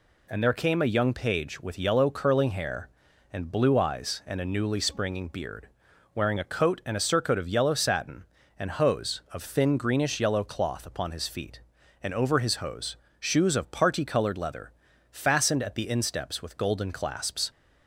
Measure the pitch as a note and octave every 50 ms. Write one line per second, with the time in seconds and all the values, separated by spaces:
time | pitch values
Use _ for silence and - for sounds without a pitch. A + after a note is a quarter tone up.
0 | _ _ _ _ _ - A2+ G#2 A2 B2 B2 - - E3 E3 E3+ D#3 B2 G#2 A#2
1 | B2 B2+ B2+ - - A#2+ G2 E2 D2+ C#2+ - - - F2+ E2+ F#2 F2+ G2 A2 B2+
2 | C#3 C#3+ C#3 - - C#3 C3+ C3+ C#3 B2+ F#2+ F#2+ E2 C#2 B1 A#1+ - - _ _
3 | _ _ _ _ _ _ - G2 F2 E2 F#2 G#2+ B2 C3+ C#3 A#2+ F2+ D#2 C#2 B1
4 | C2 - - - - - G2+ F#2 F2+ F#2 G2 G#2 G#2+ G#2+ G#2+ G#2 - - - -
5 | G2+ F#2+ F#2 F#2 F#2 E2+ - F#2+ D#2 A1+ G#1 G#1+ - - _ _ _ _ _ _
6 | _ _ _ A2+ G#2 G#2+ G#2+ G2+ F#2 _ - - D#3 E3+ F#3 - _ - A2 G2+
7 | - - E3 E3 D#3+ - B2 G2 F2 F2 G2 A#2 C3 D3 D#3 C#3 - A#2+ G2 E2
8 | - - C2+ B1 - _ _ _ _ _ _ - G#2+ F#2+ F2 - D3+ C#3 F#2 A#1+
9 | A1+ - - - _ _ - F2+ - - - D3 C#3 C#3+ C#3+ B2 A2+ A#2+ B2 C#3
10 | D3+ C#3+ - - A2+ G#2+ G#2+ G#2 G2+ - - - G2 D#2 B1+ - - - - -
11 | F#2 E2+ D#2+ D#2 - - - F2+ C#2+ - - - - _ _ _ _ _ _ _
12 | - F#2+ F2+ A2 B2+ C3 D3+ C3 A#2+ A2+ - - F2 D2 A1+ A1+ - - - -
13 | _ _ _ _ - - - D3 F3+ F#3+ D3 A2+ E2 _ - - D#3+ F3+ - -
14 | C#3+ - - A#2+ G#2+ G#2 F#2+ F2+ E2+ D#2 C#2+ B1+ G1+ - _ _ _ _ _ _
15 | _ _ _ - - C#3 C#3+ D3 - - D#3 C3+ A2 G2+ - - G#2+ F#2+ A#2+ A#2+
16 | A2+ - - E2 C2+ - - - - D#2+ - - G2+ G2+ G#2 F#2 G2+ F#2+ F2 -
17 | - C#2+ B1+ - - - - - - - _ _ _ _ _ _ _